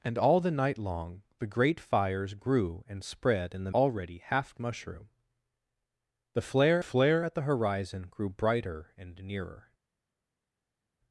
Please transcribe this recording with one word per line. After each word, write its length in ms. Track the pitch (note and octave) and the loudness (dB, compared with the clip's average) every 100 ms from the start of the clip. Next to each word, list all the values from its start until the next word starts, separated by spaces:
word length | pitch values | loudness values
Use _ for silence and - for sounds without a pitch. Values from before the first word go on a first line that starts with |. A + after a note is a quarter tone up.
And 140 | B2 A#2 | -2 2
all 220 | A#2+ F3+ | 4 4
the 120 | F3 | 2
night 260 | D3 C3+ B2+ | 0 0 -2
long 460 | G2+ E2+ E2 F#2 _ _ | -4 -4 -6 -12 _ _
the 80 | A2 | -6
great 320 | A#2 C#3 E3 | 2 2 2
fires 560 | - A2 G2 F#2+ G2 | 0 2 2 0 -4
grew 480 | G2+ B2+ C3+ F2+ E2+ - | -6 2 2 2 -4 -10
and 160 | G2 | -12
spread 520 | - - C3+ G#2 F2 | -10 -2 2 2 0
in 80 | F#2+ | -4
the 80 | F#2+ | 0
already 480 | A2+ C3+ A2 E2+ F2 | 4 4 0 -8 -12
half 380 | - C3 C3+ - | -2 -2 -2 -8
mushroom. 520 | A#2+ A2 - F2 G#2+ _ _ _ _ _ _ _ _ _ _ _ _ | -6 -6 -12 -14 -18 _ _ _ _ _ _ _ _ _ _ _ _
The 100 | A#2+ | -6
flare 400 | - C3+ D3 E3+ | 0 4 4 2
flare 420 | - B2+ C#3 E3 | 0 2 4 4
at 120 | E3 | 0
the 80 | - | -4
horizon 640 | C#3+ C3+ G#2+ G2 F#2+ G2 F#2 | -2 0 0 0 -4 -8 -10
grew 220 | - G2+ | -6 -6
brighter 640 | G2 A2 A#2+ G2 D#2+ - - | 0 2 2 -2 -10 -12 -18
and 220 | F#2 F2 | -16 -14
nearer. 460 | F#2+ G2+ F2 - _ _ _ _ _ _ _ _ _ _ _ _ _ _ _ | -8 -8 -8 -12 _ _ _ _ _ _ _ _ _ _ _ _ _ _ _